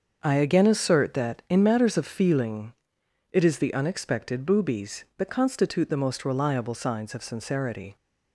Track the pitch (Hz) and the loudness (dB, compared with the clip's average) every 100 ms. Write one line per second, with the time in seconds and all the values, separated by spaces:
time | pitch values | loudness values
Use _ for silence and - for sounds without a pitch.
0 | _ _ 147 139 143 185 208 214 - 160 | _ _ 0 2 4 6 6 4 2 2
1 | - 139 117 113 _ 185 208 240 240 170 | 4 0 -2 -4 _ 4 4 4 2 0
2 | 143 - 185 147 113 107 110 _ _ _ | -4 0 2 2 0 -6 -12 _ _ _
3 | _ _ _ 185 170 143 143 131 147 - | _ _ _ 2 2 2 -2 0 -4 -6
4 | - 113 - 127 143 208 160 110 101 - | -4 -4 -4 -6 0 0 2 -4 -6 -14
5 | - _ 190 - 262 - 196 - 160 147 | -18 _ -6 -2 -2 0 -2 0 -2 0
6 | 135 - 139 131 147 131 113 117 131 110 | -2 -4 -4 -2 0 -2 -4 -6 -4 -4
7 | 107 117 - 117 - 139 131 101 98 - | -8 -12 -10 -12 -6 -6 -4 -8 -14 -18
8 | _ _ _ | _ _ _